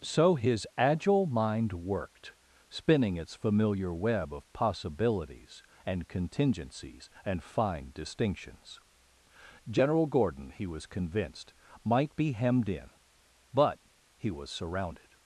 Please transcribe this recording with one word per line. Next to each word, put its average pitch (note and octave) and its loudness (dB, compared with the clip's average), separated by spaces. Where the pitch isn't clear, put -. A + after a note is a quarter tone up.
So F3 4
his A#2+ 0
agile E3 4
mind A2 0
worked, F2 -6
spinning B2 2
its E2 -8
familiar G#2 2
web F2 -2
of C#2+ -14
possibilities F2 -2
and F#2+ -4
contingencies E2+ -4
and F#2 -4
fine E2 -2
distinctions. - -6
General D3+ 2
Gordon, E2 0
he G2 -8
was D#2+ -8
convinced, F2+ -4
might B2+ 2
be D#3 0
hemmed B2 2
in, D#2 -6
but C3 4
he G#2+ -2
was C#2+ -8
surrounded. F2 -6